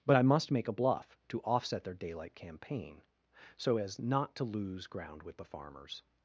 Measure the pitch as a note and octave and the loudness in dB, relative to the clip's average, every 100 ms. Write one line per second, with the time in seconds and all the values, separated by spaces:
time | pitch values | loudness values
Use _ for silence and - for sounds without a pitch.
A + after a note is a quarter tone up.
0 | - C3+ C3 D3+ - C3 A2+ G#2 B2+ G#2 | 8 8 8 6 4 0 0 2 2 2
1 | - - _ A#2 - B2 - G#2 F#2+ F2+ | -4 -20 _ -6 0 0 0 -6 -6 -8
2 | F2 E2 D#2+ - F2 D#2+ - C#3 D2+ D2+ | -8 -8 -10 -14 -16 -14 -8 -8 -8 -16
3 | _ _ _ - - - - A2+ G2 - | _ _ _ -20 -20 -4 0 0 -2 -4
4 | A#2 C3+ C#3+ - B2 G#2+ G2 F#2 - G2 | 0 0 0 -4 -4 -2 -4 -6 -10 -12
5 | D#2 D#2 E2 D#2 E2+ D2+ C#2+ C#2 C#2 - | -12 -12 -14 -14 -14 -12 -14 -16 -14 -16
6 | _ _ | _ _